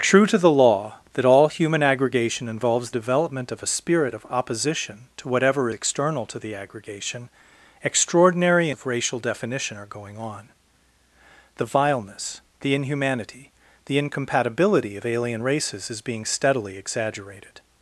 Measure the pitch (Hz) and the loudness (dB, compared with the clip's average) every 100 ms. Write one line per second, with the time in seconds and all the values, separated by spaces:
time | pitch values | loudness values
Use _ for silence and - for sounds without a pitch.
0 | - 196 208 214 170 139 127 101 107 - | 6 6 6 6 6 8 6 4 -2 -16
1 | _ - 127 131 151 - 160 156 143 131 | _ 0 6 6 6 2 0 2 2 2
2 | 135 120 117 - 117 113 120 120 120 123 | 0 0 0 -4 -8 -2 0 0 -2 -6
3 | 113 131 160 131 123 110 - - - 170 | -2 -2 -2 -6 -8 -8 -6 -6 0 0
4 | 135 110 - 127 - 113 139 160 - 104 | 0 -4 -4 -4 -4 -4 -2 -4 -8 -14
5 | 123 - 135 123 131 139 120 110 - - | -20 -14 -2 2 4 2 -2 -2 -4 -2
6 | 147 147 107 117 107 101 98 110 107 101 | -2 -2 -8 -10 -10 -10 -12 -14 -14 -10
7 | - 123 120 _ - - - _ - - | -10 -10 -14 _ -20 -20 -20 _ -2 0
8 | - 175 180 175 175 175 165 127 135 120 | 2 6 6 6 4 4 2 -4 -4 -4
9 | - 123 120 107 117 131 - 104 104 104 | -4 -4 -4 -4 -6 -6 -8 -10 -14 -14
10 | 101 104 113 104 104 _ _ _ _ _ | -14 -12 -12 -12 -18 _ _ _ _ _
11 | _ _ - - _ - 113 139 143 135 | _ _ -20 -20 _ -8 0 2 2 0
12 | 101 - - - _ _ 139 139 135 147 | -4 -12 -12 -12 _ _ 0 0 0 -2
13 | 135 127 98 123 139 _ _ _ - 139 | -2 -2 -6 -16 -20 _ _ _ -2 -2
14 | 143 143 135 135 120 113 190 175 110 101 | -2 -6 -2 0 0 0 2 2 0 -6
15 | 120 117 120 113 123 147 - 101 - 110 | -4 -2 -2 -4 -2 -2 -4 -8 -12 -10
16 | - 113 110 - 139 131 101 95 - 120 | -8 -8 -6 0 0 0 -4 -10 -8 -4
17 | 110 107 98 101 - - _ _ | -4 -6 -16 -20 -20 -20 _ _